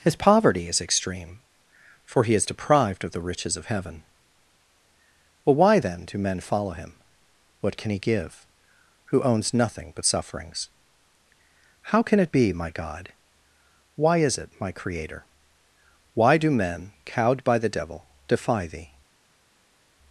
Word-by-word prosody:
His 170 -3 +3
poverty 200 - +5
is 85 - +2
extreme, 90 +2 -2 0.6
for - - +1
he - - +1
is - - +3
deprived 130 -11 +2
of 90 - -6
the 90 - -7
riches 90 0 -4
of - - -13
heaven; 85 -7 -7 1.4
well 145 - +6
why, 195 +7 +7
then, 90 - -4
do 100 - -9
men 95 -2 -3
follow 100 0 -3
him? 85 -1 -16 0.6
What - - -3
can 110 - -7
he 100 - -2
give, 110 +1 -4 0.6
who 135 - +2
owns 115 -6 +1
nothing 120 -4 -1
but - - -6
sufferings? - - -2 1.1
How 215 +2 +2
can 215 -2 +3
it 165 -6 0
be, 125 -8 +4
my 85 -2 -7
God? - - -11 0.8
Why 160 +3 +3
is 150 -8 +2
it, - - -12
my - - -6
Creator? 80 -3 -9 0.9
Why 155 - +6
do 155 -1 +1
men 90 -6 -2
cowed 125 +2 0
by 120 -2 +4
the 110 -1 -1
devil - - -8 0.2
defy 85 - -1
Thee 80 -2 -16
105 Hz, 145 wpm, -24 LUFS, 90-140 Hz, 1.4 s, why